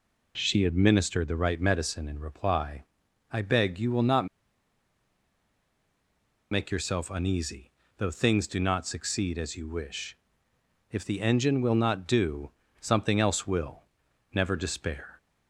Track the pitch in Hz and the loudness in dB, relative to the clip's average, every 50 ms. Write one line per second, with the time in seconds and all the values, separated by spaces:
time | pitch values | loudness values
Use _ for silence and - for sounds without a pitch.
0 | _ _ _ _ _ _ _ - - - - 104 98 87 82 90 98 107 107 101 | _ _ _ _ _ _ _ -6 -4 0 2 2 2 2 4 6 6 8 8 6
1 | 90 - - 90 82 76 85 80 90 87 87 82 90 98 95 82 78 - - 85 | 4 2 -2 -4 -2 -2 -2 0 0 0 0 2 2 2 2 2 0 -4 -6 -6
2 | 78 73 73 73 76 76 - - - 98 90 80 76 73 71 69 - _ _ _ | -8 -8 -8 -8 -10 -12 -10 -4 -2 0 0 0 -2 -4 -10 -14 -18 _ _ _
3 | _ _ _ _ _ _ - 113 104 98 127 120 104 98 90 90 113 120 120 120 | _ _ _ _ _ _ -6 -6 -2 2 2 2 2 0 -2 -4 -4 -2 0 0
4 | 117 123 135 131 98 90 _ _ _ _ _ _ _ _ _ _ _ _ _ _ | 2 2 2 2 0 -2 _ _ _ _ _ _ _ _ _ _ _ _ _ _
5 | _ _ _ _ _ _ _ _ _ _ _ _ _ _ _ _ _ _ _ _ | _ _ _ _ _ _ _ _ _ _ _ _ _ _ _ _ _ _ _ _
6 | _ _ _ _ _ _ _ _ _ _ 101 101 92 - 101 90 - - 95 90 | _ _ _ _ _ _ _ _ _ _ 0 0 0 0 -4 -4 -2 -2 -2 -2
7 | 85 - 98 92 87 95 95 87 82 - - - - _ _ _ _ _ _ - | -2 -4 -4 -2 0 0 0 0 -2 -4 -8 -12 -16 _ _ _ _ _ _ -4
8 | 107 90 85 - - 117 110 104 90 - - 95 92 95 92 90 - - - 85 | -4 -4 -2 2 2 4 4 4 0 0 -2 0 0 0 0 0 -2 -8 -10 -6
9 | - - - - 101 90 82 85 80 78 - 90 80 78 82 85 76 73 - - | -6 -4 -2 -2 -2 -2 -2 -4 -4 -6 -6 -10 -10 -6 -6 -6 -8 -6 -10 -10
10 | - - - _ _ _ _ _ _ _ _ _ _ _ _ _ _ _ - 101 | -10 -10 -14 _ _ _ _ _ _ _ _ _ _ _ _ _ _ _ -8 -6
11 | - - 104 92 104 110 117 123 127 143 139 131 123 120 113 113 117 113 107 95 | -4 -4 -4 0 2 2 2 4 4 2 2 2 2 2 2 4 2 2 0 -2
12 | 90 - 123 120 95 80 71 71 71 - _ _ _ _ _ _ - - 113 107 | 0 2 2 4 4 2 -2 -6 -10 -12 _ _ _ _ _ _ 0 2 2 2
13 | 98 - 104 104 110 101 92 - - 98 95 87 76 69 - - _ _ _ _ | 4 2 2 4 4 2 2 -2 -2 -2 -2 -2 -2 -4 -10 -18 _ _ _ _
14 | _ _ _ _ _ _ - 95 95 90 98 82 92 85 - - - 87 73 71 | _ _ _ _ _ _ -2 -2 0 0 0 -2 -2 -6 -6 -6 -6 -6 -6 -6
15 | - - - _ _ _ _ _ _ | -12 -18 -20 _ _ _ _ _ _